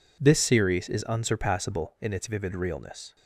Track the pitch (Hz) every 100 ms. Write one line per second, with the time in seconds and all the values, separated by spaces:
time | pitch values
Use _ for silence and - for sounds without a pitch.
0 | _ _ 139 156 - 117 95 90 - 107
1 | 110 113 113 110 104 90 - 90 78 _
2 | 107 95 - 107 98 90 90 71 50 -
3 | - _